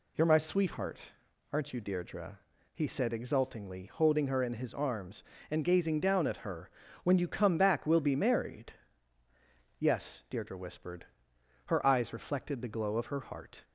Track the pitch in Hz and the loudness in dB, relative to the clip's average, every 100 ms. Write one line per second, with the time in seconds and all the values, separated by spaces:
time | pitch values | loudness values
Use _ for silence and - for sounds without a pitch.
0 | _ - 165 156 - 196 196 - 92 - | _ 0 4 4 4 0 0 -2 -6 -8
1 | - _ _ _ _ 147 143 123 104 92 | -18 _ _ _ _ -4 -2 -6 -2 -4
2 | 90 87 85 98 _ _ _ - 151 - | -4 -8 -10 -12 _ _ _ -4 -4 0
3 | 120 113 120 139 127 113 98 92 95 - | -2 -2 0 0 0 -4 -8 -8 -10 2
4 | 156 151 135 131 123 113 120 - 143 110 | 4 4 0 0 0 -2 -6 -2 -2 -2
5 | 92 - - - - 156 156 180 160 151 | -6 -14 -18 -20 -4 -2 2 2 2 0
6 | 185 196 143 - 110 85 92 - - - | 2 2 0 -2 -6 -8 -10 -20 -20 -4
7 | 180 185 170 - 202 165 196 151 156 165 | 4 4 4 2 2 6 4 4 4 4
8 | 143 135 214 202 90 101 - - _ _ | 4 2 2 2 -2 -8 -16 -20 _ _
9 | _ _ _ _ _ _ _ _ 151 117 | _ _ _ _ _ _ _ _ 0 0
10 | - - _ 120 104 92 90 - 90 87 | -4 -14 _ -6 -6 -8 -8 -8 -10 -10
11 | - _ _ _ _ _ - 165 139 131 | -12 _ _ _ _ _ -4 0 4 2
12 | 117 113 - 135 - 131 113 113 107 110 | 0 -6 -4 -6 -4 -6 -4 -2 0 -2
13 | - 139 - - - - _ | -2 -6 -6 -12 -12 -20 _